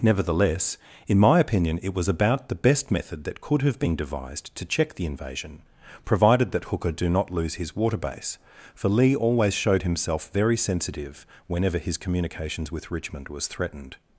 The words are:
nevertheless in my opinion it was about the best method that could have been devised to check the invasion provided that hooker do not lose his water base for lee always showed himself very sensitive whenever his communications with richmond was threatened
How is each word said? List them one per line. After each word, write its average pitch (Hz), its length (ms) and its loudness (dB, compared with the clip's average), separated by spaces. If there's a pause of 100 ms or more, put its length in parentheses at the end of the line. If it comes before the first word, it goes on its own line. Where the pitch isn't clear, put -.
nevertheless 92 720 2 (300)
in 101 120 6
my 127 200 8
opinion 87 440 2
it 95 100 -4
was 90 160 0
about 107 400 0
the - 120 -6
best 139 280 2
method 78 360 -4
that - 180 -10
could 143 220 0
have 139 160 0
been 85 180 0
devised 69 580 -8
to - 80 -10
check - 300 -2
the 90 120 -4
invasion 71 560 -10 (440)
provided 110 460 4
that 87 140 -2
hooker 87 280 -2
do 87 160 0
not 92 220 2
lose 82 240 -2
his 82 200 -8
water 107 220 0
base - 400 -8 (360)
for - 140 -4
lee 127 260 4
always 117 400 2
showed 95 280 2
himself 82 500 -2
very 110 240 2
sensitive 76 680 -6 (220)
whenever 87 320 0
his - 180 -4
communications 85 760 -4
with 80 200 -8
richmond 76 360 -8
was 73 200 -8
threatened 73 500 -8 (200)